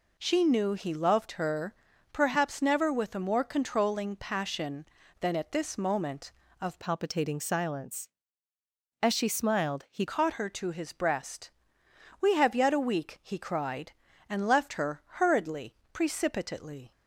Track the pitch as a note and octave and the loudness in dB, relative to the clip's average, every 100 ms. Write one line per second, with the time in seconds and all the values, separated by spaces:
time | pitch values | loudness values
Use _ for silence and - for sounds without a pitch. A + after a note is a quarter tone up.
0 | _ _ - F4 E4+ A#3 G3+ G3 F#3 D#3 | _ _ 0 4 6 4 2 -2 -4 0
1 | E3 G#3+ - - D#3 D3+ F3+ _ _ _ | 4 4 2 -4 -2 0 -4 _ _ _
2 | _ - C#4+ C4+ C#4+ - C#4 C#4+ D#4+ B3+ | _ 0 2 4 0 0 2 4 2 0
3 | G#3 G3+ F#3 A3+ C4+ D4 C4 A#3 G#3 G#3 | -2 -4 0 0 0 -2 0 2 2 0
4 | G3+ G3+ - G3 G3 - D3 C#3+ D3+ _ | -6 -8 -6 -4 -4 -4 -4 -6 -12 _
5 | - _ F3+ E3 - D4+ D4+ - F#3 G#3 | -20 _ -2 -2 -2 -4 -4 -2 0 0
6 | D3+ C#3 - _ _ _ F#3 - - E3 | 0 -6 -12 _ _ _ -8 -6 -4 -4
7 | D#3+ E3 D3+ D3+ - E3+ E3+ C#3+ B2+ - | -2 -2 -2 -2 -2 -2 0 -4 -8 -12
8 | - _ _ _ _ _ _ _ _ _ | -12 _ _ _ _ _ _ _ _ _
9 | A#3 - A3 - A3 G#3+ D#3 C#3+ - - | 0 2 0 0 2 2 0 -2 -8 -4
10 | G3 - D#4+ - G3+ - F#3 E3 D#3 - | -2 2 0 0 -6 -4 -6 -6 -10 0
11 | F3 C#3 - - - _ _ _ _ _ | 0 0 -4 -16 -18 _ _ _ _ _
12 | - - G4+ F4 C4+ A#3+ C4 D4 B3 F#3 | -20 0 2 6 4 6 4 4 2 0
13 | D3+ - - F#3 - E3 C#3 C3 D#3+ _ | -2 -16 -10 -8 -4 -4 -2 -6 -10 _
14 | _ _ _ G3+ G3+ C4+ C#4+ - D3 D3 | _ _ _ -4 4 2 2 -4 -4 -4
15 | _ - F4+ C#4 D#3+ D3+ A2+ _ _ - | _ 0 4 4 2 -8 -10 _ _ -4
16 | D#4+ - D#4 - - - D#3 C#3+ B2+ _ | -2 0 -2 -2 -6 -10 -10 -14 -16 _